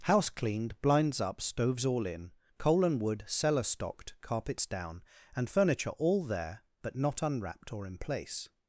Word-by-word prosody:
"House 195 +1 +5
cleaned, 110 -1 -5
blinds 145 -1 +4
up, - - -4
stoves 125 +1 +3
all 125 -5 0
in, 85 0 -9 0.3
coal 160 +5 +4
and 155 -8 +2
wood, 110 -1 -3
cellar 150 +2 +4
stocked, 100 - -1
carpets - - -1
down, 90 -2 -9 0.3
and 125 -2 -2
furniture 195 -8 +2
all 180 +5 +1
there, 85 - -6 0.2
but 125 - -8
not 145 +3 -1
unwrapped 120 - -5
or 100 -4 -8
in 95 -1 -12
place. - - -5
125 Hz, 165 wpm, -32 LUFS, 105-150 Hz, 0.3 s, House